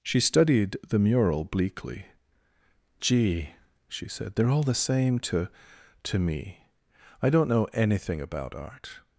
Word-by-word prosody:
She 130 - +1
studied 120 -5 +4
the 110 - 0
mural 105 -7 +3
bleakly. 90 -9 -5 0.9
"Gee," 90 -11 +1 0.4
she - - -9
said, 95 - -9
"they're 115 +2 +2
all 145 +3 +2
the 130 -3 0
same 130 +1 +1
to 90 -5 -2 0.6
to 100 - -2
me. 85 +2 -5 0.6
I 130 - +3
don't 160 -3 +3
know 115 -2 +2
anything 100 -8 -1
about - - -9
art." - - -14
110 Hz, 135 wpm, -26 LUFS, 90-125 Hz, 0.9 s, studied